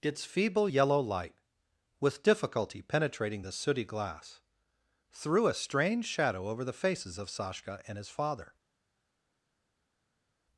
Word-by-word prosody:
Its 150 0 -2
feeble 210 +2 +2
yellow 145 -5 +5
light, 95 - -4 0.6
with 140 0 +1
difficulty 215 0 +2
penetrating 110 -9 -1
the 95 0 -10
sooty 120 +5 0
glass, 105 -7 -8 0.7
threw - - +3
a - - +2
strange 190 +12 +1
shadow 105 - 0
over 110 +4 -4
the 130 0 -7
faces 165 - -1
of 100 -3 -9
Sashka 95 +1 -7
and 105 -2 -9
his 105 -1 -11
father. 150 -1 -4
135 Hz, 125 wpm, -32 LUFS, 100-150 Hz, 0.7 s, yellow